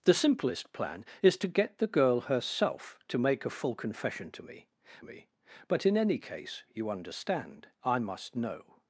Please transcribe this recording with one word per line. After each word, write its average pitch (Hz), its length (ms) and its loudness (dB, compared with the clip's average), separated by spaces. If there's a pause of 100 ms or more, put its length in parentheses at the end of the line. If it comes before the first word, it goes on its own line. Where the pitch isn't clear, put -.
The 180 120 8
simplest - 580 2
plan 90 320 -6 (160)
is 185 160 8
to 190 100 -2
get 202 300 0
the 220 100 0
girl 127 340 4
herself - 760 -2 (120)
to 135 80 -2
make 131 260 2
a 123 60 -2
full 123 260 -4
confession - 560 -6
to - 100 -16
me - 260 -20 (340)
me; - 280 -18 (380)
but 170 200 2
in 202 100 6
any 208 220 2
case, - 520 -12
you 110 200 -4
understand, 95 800 -6 (140)
I 127 140 2
must 101 380 -6
know." 104 400 -6 (140)